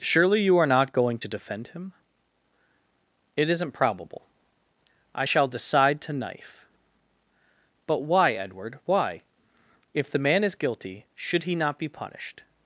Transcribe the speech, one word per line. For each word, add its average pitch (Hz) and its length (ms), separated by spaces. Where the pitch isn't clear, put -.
"Surely 190 380
you 190 160
are 165 80
not 135 260
going 120 280
to 113 120
defend 107 400
him?" 185 240
"It 151 140
isn't 170 220
probable. 101 500
I 131 100
shall 139 260
decide 139 540
to 151 100
knife." - 540
"But 143 160
why, 160 300
Edward, 98 520
why? 127 380
If 147 160
the 143 80
man 156 260
is 196 100
guilty, 104 600
should - 300
he 180 100
not 151 240
be 156 100
punished?" - 540